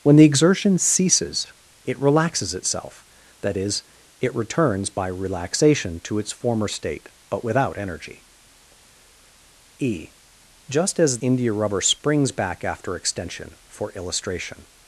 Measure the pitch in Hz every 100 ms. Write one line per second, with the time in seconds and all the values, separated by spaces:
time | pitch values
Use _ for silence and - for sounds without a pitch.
0 | 147 151 156 139 165 190 202 180 - -
1 | 185 - - - - - _ _ - 123
2 | 139 151 165 - 98 92 - - - -
3 | - - - - 101 95 101 101 - -
4 | - _ 127 131 107 - 151 98 98 -
5 | 92 92 95 92 87 - 151 143 95 82
6 | - 107 101 - 123 113 101 - 90 76
7 | - _ _ - 117 120 117 87 101 82
8 | - - _ _ _ _ _ _ _ _
9 | _ _ _ _ _ _ _ _ 135 90
10 | 76 _ _ _ _ _ - 135 190 -
11 | 156 120 127 127 120 104 104 98 - -
12 | 147 147 135 - 95 87 95 85 - 87
13 | - - 90 - 82 - - - 104 98
14 | 90 - - 90 - - - _